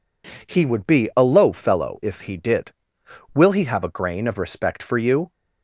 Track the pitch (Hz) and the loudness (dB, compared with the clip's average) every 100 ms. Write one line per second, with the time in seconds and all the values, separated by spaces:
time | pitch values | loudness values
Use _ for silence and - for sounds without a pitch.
0 | _ _ - - - 180 147 113 98 151 | _ _ -20 -20 -4 0 0 -2 2 2
1 | 107 - 127 170 160 - - 92 65 50 | 2 2 4 4 4 0 -2 0 -2 -6
2 | 107 - - 92 113 104 - _ _ _ | -10 -8 -12 -8 -2 -2 -4 _ _ _
3 | _ - _ 135 185 196 143 104 90 - | _ -20 _ 2 4 4 -2 -4 -6 -6
4 | 90 87 117 101 87 - 92 - - 120 | -6 -4 -6 -4 -8 -4 -6 -6 -6 -2
5 | 117 135 175 _ _ _ | 0 -2 -4 _ _ _